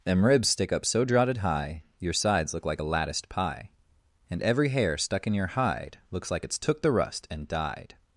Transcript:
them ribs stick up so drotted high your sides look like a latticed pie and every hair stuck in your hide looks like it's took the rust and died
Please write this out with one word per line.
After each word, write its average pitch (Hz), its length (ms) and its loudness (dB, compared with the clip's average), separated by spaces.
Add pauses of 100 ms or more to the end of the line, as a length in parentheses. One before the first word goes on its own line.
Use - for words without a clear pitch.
them 92 220 4
ribs 127 240 6
stick - 240 0
up - 120 0
so 120 200 2
drotted 123 320 2
high 80 460 -2 (160)
your 87 140 -2
sides 92 400 2
look 80 120 -8
like 78 160 -2
a 76 40 -4
latticed 78 440 -2
pie - 420 -6 (600)
and 90 120 -4
every 131 280 2
hair 107 260 2
stuck - 320 -2
in 107 60 2
your 98 140 0
hide 107 500 -2 (120)
looks 92 220 -6
like 85 140 -2
it's - 140 -8
took - 240 0
the 156 100 4
rust - 380 0
and 76 180 -8
died - 500 -6 (200)